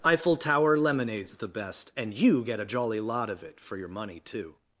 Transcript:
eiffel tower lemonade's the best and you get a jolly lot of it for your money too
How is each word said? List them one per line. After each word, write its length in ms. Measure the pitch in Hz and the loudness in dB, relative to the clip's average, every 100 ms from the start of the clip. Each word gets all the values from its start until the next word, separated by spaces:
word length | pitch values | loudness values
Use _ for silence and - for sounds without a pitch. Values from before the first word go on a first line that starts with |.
eiffel 320 | 160 165 180 | 4 4 4
tower 440 | 160 147 147 151 151 | 2 2 4 6 4
lemonade's 580 | 151 139 117 110 95 - | 4 2 -2 -4 -6 -8
the 100 | 104 | -8
best 440 | 107 98 - - | -8 -4 -4 -4
and 160 | - 110 | -6 -8
you 320 | 104 247 139 | 4 4 4
get 160 | 117 110 | 0 -6
a 60 | |
jolly 340 | 101 123 120 110 | -4 -2 -2 -2
lot 300 | 110 120 110 | -2 -4 -4
of 140 | 90 | -6
it 160 | 80 - | -10 -16
for 180 | - 98 | -12 -10
your 100 | 90 | -8
money 320 | 98 107 82 | -8 -10 -10
too 360 | - 117 82 71 _ _ | -10 -8 -10 _ _ _